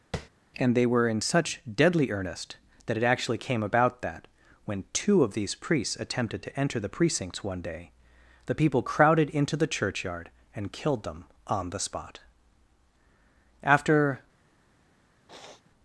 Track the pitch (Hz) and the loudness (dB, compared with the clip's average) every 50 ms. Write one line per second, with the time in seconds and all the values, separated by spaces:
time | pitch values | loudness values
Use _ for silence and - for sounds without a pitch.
0 | _ _ - - - - _ _ _ _ _ - 139 123 117 123 123 120 120 120 | _ _ -10 -10 -10 -16 _ _ _ _ _ 0 2 4 4 4 4 4 4 4
1 | 117 117 110 107 - - - 170 160 - - - _ 117 101 - 143 180 175 165 | 2 2 0 0 -2 2 2 2 2 2 -6 -8 _ -8 2 4 4 6 6 4
2 | 139 110 104 101 95 87 82 - - _ - _ _ _ _ _ _ - 113 110 | 2 2 0 -4 -4 -6 -6 -10 -12 _ -16 _ _ _ _ _ _ -4 -2 2
3 | 117 120 127 - - - 117 104 - - 127 113 107 98 113 117 123 123 - _ | 4 4 4 2 2 -4 -4 -4 -2 -2 -2 -2 0 2 4 4 4 2 2 _
4 | - 87 82 - - _ _ _ _ _ - _ _ - 104 98 90 _ - - | -8 -8 -8 -10 -18 _ _ _ _ _ -20 _ _ -6 -6 -6 -6 _ -8 -2
5 | - - 208 180 135 101 101 110 101 90 - _ - - 175 139 92 - - - | 2 4 6 6 4 4 0 -6 -6 -6 -8 _ -2 -2 -2 0 0 -4 -6 -6
6 | 110 - - 127 120 98 - 95 - - - 139 139 139 - 120 101 98 - - | -8 -6 -4 -4 -4 -4 -6 -8 -10 -10 -4 -4 -4 -2 -2 -4 -6 -6 0 0
7 | 170 160 - - 95 90 - - - 101 92 90 85 87 80 82 87 - _ _ | 0 0 0 -4 -6 -8 -10 -8 -8 -6 -6 -6 -8 -8 -10 -10 -14 -18 _ _
8 | _ _ _ _ _ - - _ _ - 127 - 151 151 135 127 - - - - | _ _ _ _ _ -20 -20 _ _ -6 0 2 2 2 2 2 0 0 4 4
9 | 151 156 165 160 151 143 - 147 143 - - 147 160 - - - - 98 90 - | 6 6 6 4 2 0 2 0 0 0 0 -2 -2 -2 0 -2 -2 -2 -2 -4
10 | - 92 87 85 85 - _ _ _ _ - 110 101 95 - - - 156 139 110 | -8 -8 -10 -10 -12 -16 _ _ _ _ -10 -8 -8 -8 -10 -4 -2 -2 -2 -2
11 | - 90 78 82 82 _ _ _ _ - 117 98 90 87 85 95 - - - 82 | -4 -10 -12 -12 -16 _ _ _ _ -4 -4 -4 -4 -6 -6 -6 -8 -6 -8 -10
12 | 78 - - - _ _ _ _ _ _ _ _ _ _ _ _ _ _ _ _ | -12 -12 -20 -20 _ _ _ _ _ _ _ _ _ _ _ _ _ _ _ _
13 | _ _ _ _ _ _ _ _ _ _ _ _ - - 143 143 - - 156 151 | _ _ _ _ _ _ _ _ _ _ _ _ 2 4 4 4 4 2 4 4
14 | 147 143 131 - _ _ _ _ _ _ _ _ _ _ _ _ _ _ _ _ | 4 0 -2 -4 _ _ _ _ _ _ _ _ _ _ _ _ _ _ _ _
15 | _ _ _ _ _ _ - - - - - _ _ _ _ _ | _ _ _ _ _ _ -20 -20 -20 -20 -20 _ _ _ _ _